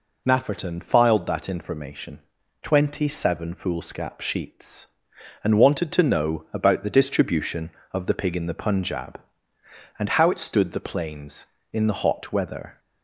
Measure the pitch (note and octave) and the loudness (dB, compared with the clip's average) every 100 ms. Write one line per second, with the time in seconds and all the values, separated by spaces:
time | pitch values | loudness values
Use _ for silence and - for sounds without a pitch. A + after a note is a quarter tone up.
0 | _ _ B2+ B2+ - G#2 F2+ E2+ - B2 | _ _ 0 0 0 -6 -4 -6 2 4
1 | A#2+ A2 F2 D#2+ - F2+ - D#2 C#2+ C#2+ | 6 4 0 -4 -4 -6 -6 -8 -8 -12
2 | - C#2+ _ _ _ _ - D3 D3 - | -14 -14 _ _ _ _ 2 2 4 -2
3 | D3 - F#2+ E2+ E2 E2+ F#2 E2+ - - | 2 2 2 0 -6 -4 -4 -2 -4 -6
4 | E2 - - F#2 D2 _ - - - _ | -8 -6 -6 -4 -8 _ -6 -6 -10 _
5 | _ - - - A2 G#2+ C3 D3 D#3+ - | _ -20 -20 -4 2 6 6 6 0 2
6 | D#3 E2+ D#2 D#2+ - - G2 F#2+ G#2 C3 | 4 2 0 -4 -8 2 2 2 2 4
7 | C3+ - C#3 E2 - E2 E2 _ _ F#2+ | 4 2 2 0 -2 -6 -8 _ _ -6
8 | F#2 - F#2+ E2+ E2+ - G#2+ G2 F#2 C2 | -2 -2 -2 -2 -4 -4 -2 -2 -2 -6
9 | B1+ - _ _ _ _ _ - - - | -10 -16 _ _ _ _ _ -20 -20 -6
10 | G#2 - E3+ - - G#2+ F2+ F#2+ - F#2+ | -2 2 2 2 0 2 2 -2 -6 -6
11 | D#2+ D2+ D2 - - _ _ A2+ A2 G2+ | -6 -8 -8 -8 -8 _ _ -2 0 2
12 | D#2+ - - G2+ F#2 - - _ _ _ | 0 0 -2 -2 -2 -8 -12 _ _ _